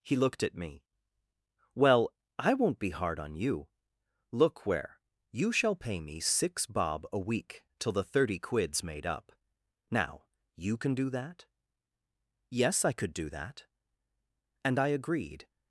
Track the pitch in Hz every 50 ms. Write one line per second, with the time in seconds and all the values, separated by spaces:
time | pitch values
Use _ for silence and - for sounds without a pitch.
0 | _ - 143 127 131 127 - - - - - - 87 78 69 58 _ _ _ _
1 | _ _ _ _ _ _ _ _ _ _ _ _ _ _ _ 120 135 139 127 120
2 | 113 - _ _ _ _ _ - 120 185 262 - 247 185 123 _ 104 92 82 78
3 | 90 85 82 76 73 73 76 82 104 139 107 76 71 _ _ _ _ _ _ _
4 | _ _ _ _ _ _ - 117 156 156 _ - - 202 185 69 - - - _
5 | _ _ _ _ _ _ - 110 175 233 233 - - 220 196 - - 123 101 85
6 | 78 73 76 80 - - - - - 180 _ - - - 107 110 90 78 76 78
7 | - - - 104 90 104 117 104 - - - - _ _ _ _ - 120 95 98
8 | 92 - - 139 135 107 98 87 - - 123 117 92 76 - - - 85 76 76
9 | - 85 78 - _ - _ _ _ _ _ _ _ _ _ _ _ _ 117 113
10 | 82 67 69 - _ _ _ _ _ _ _ - 85 101 113 117 - 139 131 123
11 | 135 135 123 127 127 160 175 - - _ _ _ _ _ _ _ _ _ _ _
12 | _ _ _ _ _ _ _ _ _ _ 123 120 120 143 196 - - 165 123 -
13 | 117 87 76 - 80 73 80 71 76 107 - - - _ _ _ _ _ _ _
14 | _ _ _ _ _ _ _ _ _ _ _ _ - 139 127 139 135 143 147 139
15 | 131 151 170 151 90 73 71 - - _ _ _ _ _